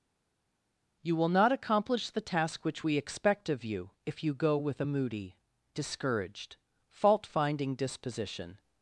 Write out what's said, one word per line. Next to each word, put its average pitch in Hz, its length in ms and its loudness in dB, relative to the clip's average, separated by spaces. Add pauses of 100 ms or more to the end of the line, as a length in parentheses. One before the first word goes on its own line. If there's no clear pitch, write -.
(1000)
You 165 140 0
will 165 140 4
not 202 240 6
accomplish 226 560 0
the 220 120 -4
task 160 440 -2
which 160 200 -4
we 151 140 2
expect - 520 0
of 131 140 -2
you 98 280 -4 (140)
if - 180 -8
you 151 100 0
go 151 240 2
with 147 240 -4
a 139 40 0
moody, 123 560 -2 (360)
discouraged, 117 840 -4 (300)
fault 208 380 4
finding 143 500 -2
disposition. 107 840 -6 (200)